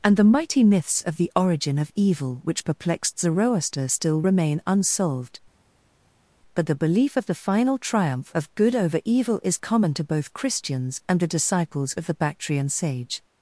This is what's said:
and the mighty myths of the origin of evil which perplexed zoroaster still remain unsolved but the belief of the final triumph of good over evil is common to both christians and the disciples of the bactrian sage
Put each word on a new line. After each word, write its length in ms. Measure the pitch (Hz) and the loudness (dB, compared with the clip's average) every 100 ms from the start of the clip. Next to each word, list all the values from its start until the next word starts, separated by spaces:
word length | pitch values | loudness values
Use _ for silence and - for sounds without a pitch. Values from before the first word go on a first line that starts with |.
and 140 | 208 208 | 4 6
the 140 | 208 | 6
mighty 320 | 269 330 277 | 4 2 4
myths 400 | 214 196 - - | 6 4 0 -4
of 140 | 180 160 | -4 -4
the 140 | 175 | -2
origin 420 | - 185 156 147 143 | 0 0 0 -2 -2
of 140 | 151 | -2
evil 460 | - 202 165 131 127 | 0 0 0 -4 -6
which 220 | - 160 | -6 -4
perplexed 540 | - 151 - - - - | -4 -4 -4 -2 -4 -2
zoroaster 680 | 175 165 233 220 - 143 135 | -2 0 0 0 -2 -4 -4
still 360 | - 165 156 | -2 0 0
remain 420 | 180 190 156 147 - | 2 2 2 -2 0
unsolved 720 | 196 185 - 180 127 123 - - _ _ _ _ _ _ _ _ _ _ | 0 0 0 -2 -2 -8 -16 -20 _ _ _ _ _ _ _ _ _ _
but 140 | - 160 | -4 -2
the 80 | |
belief 420 | 143 160 185 277 - | 0 2 2 2 -2
of 80 | |
the 160 | - 175 | -4 -6
final 380 | - 202 247 269 | -2 0 0 -2
triumph 520 | - 220 165 127 - | -2 0 0 -2 -4
of 200 | 165 151 | -6 -6
good 200 | - 220 | 0 2
over 260 | 240 175 160 | 2 0 0
evil 380 | - 240 240 220 | 0 0 2 -2
is 140 | - 175 | -2 -4
common 380 | - 226 180 | 0 2 2
to 100 | 139 | 0
both 300 | 151 156 147 | -2 -2 -4
christians 680 | - - - - 131 127 - - | -6 -6 -4 -4 -4 -4 -8 -2
and 100 | 180 | 0
the 140 | 170 | 2
disciples 640 | 165 - 180 170 143 135 | 0 0 0 -2 -4 -4
of 100 | - | -6
the 100 | 165 | -6
bactrian 540 | 160 151 - - 143 139 | -2 -4 -4 -4 -2 -2
sage 540 | - 165 127 123 - _ _ | -4 -4 -4 -8 -12 _ _